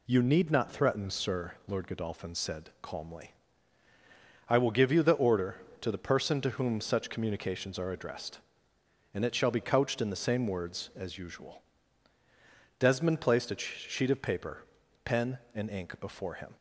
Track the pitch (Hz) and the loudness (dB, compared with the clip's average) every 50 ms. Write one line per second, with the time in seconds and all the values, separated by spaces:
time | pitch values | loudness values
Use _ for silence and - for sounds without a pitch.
0 | _ - 123 123 123 127 143 175 190 151 156 135 117 - - - 143 127 - 107 | _ 4 4 4 6 6 4 4 4 4 2 2 2 0 0 2 2 2 4 2
1 | 98 95 - - - 107 92 90 85 87 - - _ - 101 95 87 - 92 87 | -4 -4 -4 -4 -2 -2 -2 -2 -4 -8 -12 -14 _ -4 -4 -4 -4 -4 -6 -6
2 | 87 82 82 - - 85 85 - - - 82 78 78 - _ _ - - - 80 | -6 -6 -6 -8 -10 -8 -6 -6 -4 -4 -6 -8 -10 -16 _ _ -10 -8 -8 -8
3 | 78 82 82 82 78 - _ _ _ _ _ _ _ _ _ _ _ _ _ _ | -8 -10 -12 -14 -16 -18 _ _ _ _ _ _ _ _ _ _ _ _ _ _
4 | _ - - - - - - - _ - 117 123 123 117 104 117 131 127 147 170 | _ -20 -20 -20 -20 -20 -20 -20 _ 2 4 4 4 4 6 4 4 6 6 4
5 | 151 156 160 - 131 120 113 98 92 95 95 - - - - - - 120 101 95 | 6 6 4 4 4 4 4 4 2 -2 -6 -12 -18 -20 -16 -6 -4 -4 -4 -4
6 | - - 135 135 - - 151 139 123 131 113 - 131 123 113 107 - - 127 117 | 2 2 2 2 4 0 -2 0 0 -2 -2 0 -2 0 0 -2 0 0 0 -2
7 | - - - 120 113 110 101 98 - 101 92 - - 95 92 - 90 92 92 85 | -2 -4 -4 -2 -2 -2 -2 -2 -2 -4 -4 -4 -6 -8 -6 -6 -4 -4 -6 -6
8 | - 78 67 - - - - - _ _ _ _ _ _ _ _ _ _ _ _ | -8 -10 -10 -10 -12 -12 -14 -16 _ _ _ _ _ _ _ _ _ _ _ _
9 | _ _ - 101 107 120 - - 135 123 113 117 - - - 131 139 135 - - | _ _ -4 -2 -2 -2 0 2 2 2 2 0 0 4 4 4 4 2 -2 -4
10 | 120 104 95 - - - 120 127 123 107 95 90 87 87 90 - - - - 101 | -2 -2 -2 -2 0 0 0 2 2 0 -2 -2 -4 -6 -6 -10 -12 -10 -10 -8
11 | 98 90 - 95 90 85 - - - 67 - - _ _ _ _ _ _ _ _ | -8 -8 -8 -10 -10 -12 -12 -14 -16 -16 -18 -20 _ _ _ _ _ _ _ _
12 | _ _ _ _ _ _ _ _ - - - - - _ _ _ 127 127 131 127 | _ _ _ _ _ _ _ _ -20 -20 -20 -20 -20 _ _ _ 6 6 6 6
13 | 165 165 160 156 - 131 120 120 - - 101 - - - - - - - - - | 2 2 2 2 4 4 4 4 2 -2 -6 -6 -6 -10 -8 -10 -10 -10 -2 0
14 | 135 127 135 - - - 95 87 - 80 73 - - _ _ _ _ _ _ _ | 2 2 2 0 0 -2 -2 -2 -4 -8 -10 -10 -18 _ _ _ _ _ _ _
15 | _ - 123 117 120 127 131 127 - - _ 107 104 107 104 95 87 - - - | _ 0 0 0 0 -2 -4 -8 -12 -10 _ -6 -4 -4 -4 -6 -8 -8 -10 -10
16 | - 95 - - 98 87 80 - - - - _ | -10 -12 -8 -8 -8 -8 -8 -8 -12 -14 -14 _